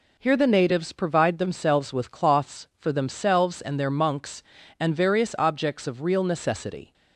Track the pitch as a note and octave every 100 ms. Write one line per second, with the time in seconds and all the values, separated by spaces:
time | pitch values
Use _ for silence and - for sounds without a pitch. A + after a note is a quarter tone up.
0 | _ _ B3 C4 C#4 G3+ F3+ F3 E3 -
1 | E3+ D#3 E3 E3 F3+ E3+ D#3+ D3 C#3 C3
2 | B2 - D#3+ C#3+ C#3 - - _ D#3+ C#3+
3 | C3+ - G#3 F3+ F3+ - - C#3+ C#3 C#3+
4 | D#3 C#3+ - - _ - - _ E3 D3+
5 | F#3 G#3 A3+ - D#3 D3+ D#3 - - A#2+
6 | E3 F#3+ F#3 E3+ - G#2+ G#2 D2+ - _
7 | _